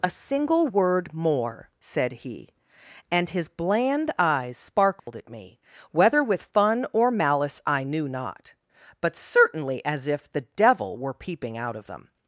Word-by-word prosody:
"A 180 - +3
single 295 - 0
word 185 - +1
more," 145 -8 -2
said - - -2
he; - - -13 0.6
and 175 0 +2
his 170 -2 -2
bland 255 - 0
eyes 135 -8 +1
sparkled 195 +5 0
at - - -16
me, - - -17 0.3
whether 295 0 +5
with 200 -9 -1
fun 220 +5 +2
or 235 +3 +4
malice 145 - +1
I 140 -2 +1
knew 150 +2 -3
not, 130 -1 -9 0.5
but - - -1
certainly 155 - +2
as 150 -2 -3
if 145 0 -3
the 145 - -4
Devil 225 - +2
were 135 +1 -6
peeping 125 -9 -9
out 120 -1 -5
of 110 -2 -13
them. - - -15
170 Hz, 155 wpm, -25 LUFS, 140-215 Hz, 0.6 s, whether